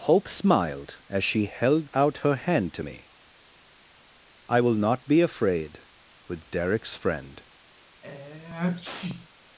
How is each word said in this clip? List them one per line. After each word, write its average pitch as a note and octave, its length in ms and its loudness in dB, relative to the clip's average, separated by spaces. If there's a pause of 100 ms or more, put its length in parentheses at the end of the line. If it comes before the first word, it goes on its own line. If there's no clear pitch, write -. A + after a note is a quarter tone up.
Hope F#3 220 4
smiled E2+ 680 0 (140)
as G2 120 0
she G#2+ 220 2
held C#3+ 480 0
out C#3+ 320 0
her D3 80 4
hand B2+ 400 0
to - 80 -8
me. C2+ 320 -12 (1400)
"I A#2+ 120 4
will A#2+ 160 4
not G#2+ 320 0
be D3+ 120 6
afraid, F2+ 600 0 (480)
with F2 240 -10
Derek's F#2 420 -2
friend." C#2+ 480 -6 (2250)